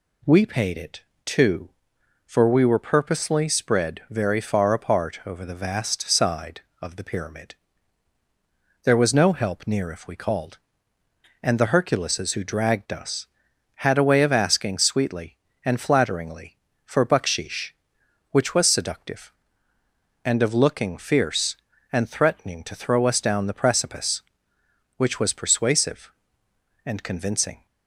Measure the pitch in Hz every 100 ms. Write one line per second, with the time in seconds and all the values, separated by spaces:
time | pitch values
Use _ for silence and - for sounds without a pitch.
0 | _ _ - 170 214 135 95 82 85 -
1 | _ _ - - 120 82 - _ _ _
2 | _ _ _ - 117 127 127 113 - 151
3 | - 160 - 156 156 - - 101 82 82
4 | - 110 101 107 - 104 101 110 - 101
5 | 82 - - 87 90 87 92 101 107 -
6 | - - 98 78 80 80 _ _ 87 90
7 | - 92 78 78 - - _ _ _ _
8 | _ _ _ _ _ _ _ _ - 120
9 | 117 143 180 170 107 87 - 107 87 80
10 | - 85 - 101 80 - _ _ _ _
11 | _ _ _ _ - 117 113 175 175 104
12 | 82 - 95 107 92 104 113 110 - -
13 | - - - _ _ _ _ - 139 135
14 | 139 139 147 127 95 - 107 92 - 135
15 | 135 87 85 _ _ _ 131 120 - 139
16 | 123 87 82 80 82 _ _ _ _ -
17 | 120 135 - - 78 - - _ _ _
18 | _ _ _ 139 - 175 170 - 87 85
19 | - - - _ _ _ _ _ _ _
20 | _ _ 123 117 113 117 143 - 98 85
21 | - 147 82 - - - _ _ _ 123
22 | 113 - 156 - 98 82 - 104 - 123
23 | 123 120 113 104 98 - 127 - - -
24 | - - _ _ _ _ _ _ _ _
25 | 127 - 107 - - - 117 151 - -
26 | - _ _ _ _ _ _ _ - 104
27 | - 90 95 104 - - _ _